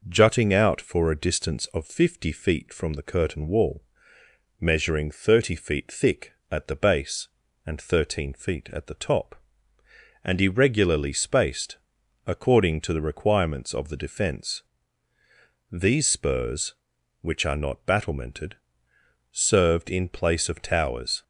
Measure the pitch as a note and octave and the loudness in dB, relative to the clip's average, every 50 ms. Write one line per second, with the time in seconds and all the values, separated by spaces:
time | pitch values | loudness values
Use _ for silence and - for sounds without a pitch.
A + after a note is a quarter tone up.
0 | - F#2+ F2 - G#2+ A2 - B2 A2+ G#2 F#2+ G2 A2 G2 - - - - - F2 | -14 -4 6 6 6 6 6 2 2 4 4 4 4 4 2 0 -6 -2 0 2
1 | E2 D#2+ D#2 D2 - F2 - - - E2+ D2 A#1 - - - - D2+ - - - | 2 2 0 0 0 -2 -2 0 -2 -4 -4 -4 -6 -6 -6 -8 -8 -6 0 0
2 | E3+ E3+ - _ - E2 D2+ - - G2 F2 C#2+ - _ - - - E2 D2+ C#2+ | 0 0 0 _ -6 -6 -6 0 0 0 0 0 -2 _ -10 -6 -6 -4 -4 -6
3 | - - - F2+ D#2+ D#2 - D#2 D2+ D#2+ F#2 A2+ G#2 C#2+ C2+ - _ _ _ _ | -8 -2 0 0 0 0 -2 -6 -4 0 2 2 2 0 -2 -8 _ _ _ _
4 | _ _ _ - - _ _ _ _ _ _ _ - E2 D#2+ D#2+ - - D#2+ D2+ | _ _ _ -20 -20 _ _ _ _ _ _ _ 0 0 2 2 0 0 -2 -2
5 | D2+ D2+ - - - - A2 A#2 A2+ - C#2+ - - - D#2 C#2 - - - - | -2 -4 -8 -4 4 4 4 4 4 0 -6 -8 -4 -4 -4 -4 -4 -10 -6 0
6 | - A#2+ D2+ _ - - _ _ _ _ - D2+ - - - - - G#2 F2+ C#2+ | 0 0 0 _ -10 -20 _ _ _ _ -8 -8 -6 -6 -6 0 2 2 2 2
7 | C#2 - - - - _ _ _ _ _ _ _ _ D#2 D#2 D2 - - F#2 E2 | -2 -6 -10 -10 -12 _ _ _ _ _ _ _ _ -10 -10 -10 -4 0 0 0
8 | D2 - - - C#2+ C#2 C2+ _ - - F2+ D2 - - - D2+ - - - _ | 0 0 -4 -8 -6 -8 -10 _ -8 -6 -6 -6 -8 -12 -12 -12 -12 -12 -14 _
9 | - - C#3+ G2 - _ - - _ _ _ _ _ _ _ _ _ _ - - | -4 -2 -2 -2 -2 _ -18 -20 _ _ _ _ _ _ _ _ _ _ -20 -20
10 | - _ _ _ _ F2 F#2 F2+ G2 G2 F#2 A#2 C3+ C#3 A2+ G#2 G2 F2 D#2+ D2+ | -20 _ _ _ _ -2 0 2 2 2 4 4 2 4 4 2 4 4 2 0
11 | C#2+ C#2+ C#2+ - - - - C3 G#2 C#2 B1+ - - - - _ _ _ _ _ | 0 -2 -4 -4 -4 0 2 2 2 0 -2 -8 -12 -12 -14 _ _ _ _ _
12 | _ _ _ _ _ - F2 _ - B2+ B2 A2+ F#2+ E2+ D#2 D#2+ - - E2 D#2+ | _ _ _ _ _ -8 -8 _ 2 4 4 6 4 4 0 -2 -4 -4 -4 -2
13 | D2+ D#2 - - - G#2 G#2 G2+ F2+ D#2+ D2 C2 - - - A#1+ D2 D#2 D#2+ C2+ | -2 -4 -6 -2 0 2 2 2 2 0 -4 -6 -8 -6 -6 -6 -6 -6 -8 -10
14 | D2 - - - G#2 E2+ C2 G1+ - - - - _ _ _ _ _ _ _ _ | -10 -12 -6 -4 -4 -4 -4 -6 -10 -10 -12 -12 _ _ _ _ _ _ _ _
15 | _ _ _ _ _ _ _ _ _ _ _ _ _ _ - F2 F#2 G2+ C3 D#3 | _ _ _ _ _ _ _ _ _ _ _ _ _ _ -6 0 2 2 2 2
16 | C#3+ - - - - D2 C2 B1+ A#1+ A#1 B1+ - - - _ _ _ _ _ _ | 0 0 -2 0 0 -2 0 0 -2 -4 -4 -6 -8 -10 _ _ _ _ _ _
17 | _ _ _ _ - E2 D#2 - - D#2 C#2 D2 D2+ C#2 - _ _ - F#2 G#2 | _ _ _ _ -6 -6 -4 -2 -2 -2 -2 -2 -4 -4 -6 _ _ 0 0 0
18 | - - D2+ C2+ A#1+ A#1+ - - D2+ G2 - _ _ _ _ _ _ _ _ _ | 0 -4 -6 -6 -8 -10 -10 -10 -12 -12 -12 _ _ _ _ _ _ _ _ _
19 | _ _ _ _ _ _ _ - - - A2 G2 F2+ E2+ E2 E2+ - - F#2 F#2 | _ _ _ _ _ _ _ -4 0 4 4 6 6 4 2 2 -2 -4 -4 -4
20 | F2+ F2+ - - - E2+ E2+ E2 - - E2 - - - F2 E2 D#2 C2+ A#1+ A#1+ | -4 -4 -4 -2 0 0 2 2 0 -4 -4 -8 -4 -2 0 0 0 -2 -4 -6
21 | B1 A#1+ - - _ | -6 -6 -6 -6 _